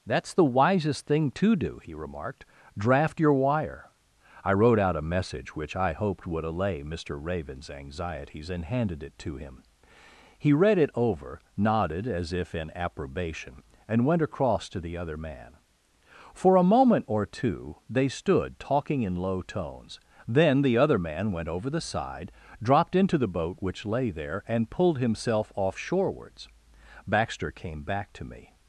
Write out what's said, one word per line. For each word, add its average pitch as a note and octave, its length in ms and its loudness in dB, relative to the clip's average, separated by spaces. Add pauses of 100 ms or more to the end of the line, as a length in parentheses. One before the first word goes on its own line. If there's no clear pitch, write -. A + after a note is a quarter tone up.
"That's C3 280 -2
the F3+ 120 6
wisest D3 600 4
thing D3 260 2
to A3 240 4
do," F2 280 -4
he E2 100 -14
remarked. D2+ 520 -10 (300)
"Draft B2+ 440 2
your D3+ 140 6
wire." C3+ 580 0 (540)
I G2 80 2
wrote A2 260 6
out F#2 160 2
a D2+ 60 -2
message D#2+ 560 -4
which D2+ 180 -8
I F#2 160 0
hoped G2+ 340 -4
would D#2+ 200 -4
allay E2 380 -4
Mister D2+ 360 -10
Raven's D2 500 -8
anxieties D2 800 -12
and F2 140 -6
handed F2 400 -4
it C#2+ 160 -16
to D#2 160 -8
him. C2+ 260 -14 (760)
He D3 160 4
read F#3+ 240 4
it D3 180 4
over, D2+ 460 -2 (160)
nodded G#2 500 0
as F2 240 -4
if F2+ 240 -4
in D#2+ 180 -6
approbation, E2 880 -8 (280)
and A#2 160 2
went D#3+ 160 2
across B2+ 480 0
to G2 100 -8
the E2+ 160 -8
other E2 220 -8
man. C2 400 -14 (760)
For F#3+ 220 4
a F3+ 80 6
moment A3 420 6
or G#2+ 200 0
two D2+ 500 -4 (140)
they C3 180 2
stood A2 500 0
talking C#3+ 440 -2
in F2+ 160 -2
low F#2 240 -2
tones; C2 580 -10 (260)
then C#3 360 4
the B2 160 4
other C#3 220 4
man F2 340 -2
went E2+ 160 -4
over F#2 200 -4
the D#3+ 120 -4
side, C#2 500 -8 (320)
dropped C3+ 320 4
into F#3 220 4
the A#2 100 2
boat F2 320 -2
which F#2 260 -6
lay A2+ 260 -2
there, D#2 360 -8
and A2+ 220 -2
pulled F3 300 2
himself A2 560 0
off F#2+ 220 -2
shorewards. C#3+ 680 -4 (580)
Baxter G2 460 -2
came D#2+ 320 -10
back G2+ 300 -6
to - 100 -14
me. A1+ 300 -16 (160)